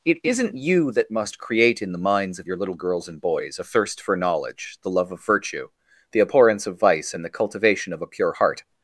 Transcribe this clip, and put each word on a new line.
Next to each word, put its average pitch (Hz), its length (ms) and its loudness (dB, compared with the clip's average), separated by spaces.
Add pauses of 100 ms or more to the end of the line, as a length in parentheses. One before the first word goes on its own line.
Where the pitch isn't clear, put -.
It 165 200 2
isn't 233 340 -2
you 156 360 0
that 113 180 0
must 110 260 -4
create 113 460 2
in 95 80 -6
the 87 80 -8
minds 95 400 0
of 85 100 -14
your 90 100 -6
little 92 200 -6
girls 90 320 -4
and 78 120 -16
boys 73 380 -4
a 90 60 -10
thirst - 360 -2
for 101 160 -2
knowledge, 82 680 -4
the 95 80 -4
love 90 200 0
of 87 140 -14
virtue, 87 440 -2 (420)
the - 80 2
abhorrence 107 480 6
of 90 120 -8
vice, 85 360 2
and 85 100 -8
the 82 60 -8
cultivation 101 600 0
of 80 100 -8
a 82 40 -8
pure 87 260 0
heart. 78 340 0 (180)